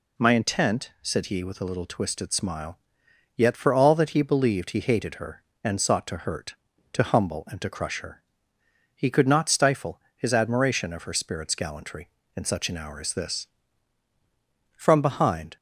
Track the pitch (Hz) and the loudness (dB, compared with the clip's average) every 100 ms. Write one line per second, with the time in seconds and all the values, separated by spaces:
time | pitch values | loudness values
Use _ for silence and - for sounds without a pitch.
0 | _ _ 117 120 107 - 120 110 - _ | _ _ 4 4 2 0 2 0 -6 _
1 | - - - 92 90 95 92 90 87 - | -4 -4 -2 -6 -6 -6 -6 -6 -8 -6
2 | 95 - 92 - 95 80 80 - _ _ | -6 -6 -6 -6 -4 -6 -10 -12 _ _
3 | _ _ _ - 117 - 143 131 143 160 | _ _ _ 2 2 4 2 6 6 6
4 | 156 143 143 143 131 95 85 110 - 110 | 2 0 2 2 2 0 -2 -4 0 0
5 | 87 - 76 - _ _ - 101 - 92 | 0 -10 -12 -14 _ _ -4 -2 0 0
6 | - 90 - 80 - - _ _ _ - | 0 -8 -6 -8 -12 -20 _ _ _ -2
7 | 117 123 92 78 - 98 101 - 80 - | 2 2 2 -4 -10 -8 -8 -6 -6 -6
8 | - - _ _ _ _ _ _ _ _ | -12 -18 _ _ _ _ _ _ _ _
9 | 135 151 131 147 160 - 139 135 85 - | 0 4 4 4 2 4 4 2 -6 -12
10 | _ _ 120 117 110 120 131 117 90 85 | _ _ 0 2 2 2 0 0 -6 -8
11 | - 82 - 82 76 - 85 76 78 80 | -6 -6 -6 -8 -6 -6 -6 -8 -12 -14
12 | - _ _ - 92 95 - 85 76 73 | -16 _ _ -10 -4 -4 -4 -8 -10 -10
13 | 76 - 82 - - _ _ _ _ _ | -8 -6 -6 -8 -10 _ _ _ _ _
14 | _ _ _ _ _ _ _ _ - 156 | _ _ _ _ _ _ _ _ 4 6
15 | 139 - 135 82 80 - | 4 2 0 0 -8 -16